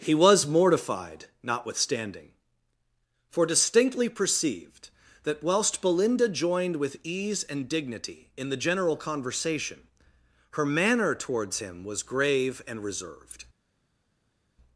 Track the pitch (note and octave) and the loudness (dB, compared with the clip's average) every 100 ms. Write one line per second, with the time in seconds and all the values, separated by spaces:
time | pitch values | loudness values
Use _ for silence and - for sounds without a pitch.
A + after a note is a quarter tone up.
0 | - D#3 F#3 G3+ C#3+ D#3+ F#3 D#3 - G2+ | 2 6 8 8 6 4 6 4 0 -6
1 | F2 D#2 - _ A#2+ A#2+ A2+ - - A#2+ | -6 -14 -20 _ -4 -4 -2 -4 -2 -2
2 | G#2+ F2 D2 _ _ _ _ _ _ _ | -4 -10 -18 _ _ _ _ _ _ _
3 | _ _ _ - D#3+ D#3+ - A3+ C4 B3 | _ _ _ 0 2 2 4 4 4 2
4 | A#3+ A#3 F#3+ - D#3 F#2 D#2 - - _ | -2 0 0 2 0 -4 -10 -20 -20 _
5 | - - - D3+ D#3 G3 G3+ - F#3 F3 | -20 -8 -6 -4 0 2 0 0 0 2
6 | G#3+ B3 A#3 C#3+ E3+ F3+ F3+ D#3+ C#3 - | 2 2 2 2 0 0 -2 -2 -4 -6
7 | D#3+ F#3 G#3 G3 - C#3+ B2+ D#3+ C3+ G#2+ | -8 -6 -4 -4 -4 -6 -2 -4 -4 -8
8 | - - - - C3+ C3+ D3+ F#3 F3 D3 | -10 -14 -18 -10 -6 -2 0 0 0 -2
9 | D#3+ D3 B2+ - E3 D3+ - - - _ | -4 -4 -4 -4 -4 -4 -6 -10 -20 _
10 | - _ _ _ _ - D3 D3+ G3+ A#3+ | -20 _ _ _ _ -2 0 2 2 2
11 | F#3 B2+ - A#2+ G2+ - G2 F2 F#2+ G#2 | 0 -2 -2 -4 -2 -6 -8 -10 -8 -8
12 | - B2+ C#3 C#3 C3 B2+ - A2+ G#2 F#2 | -6 -2 2 2 0 -4 -10 -8 -6 -8
13 | F2 C#2+ - - - _ _ _ _ _ | -10 -16 -20 -20 -20 _ _ _ _ _
14 | _ _ _ _ _ _ _ | _ _ _ _ _ _ _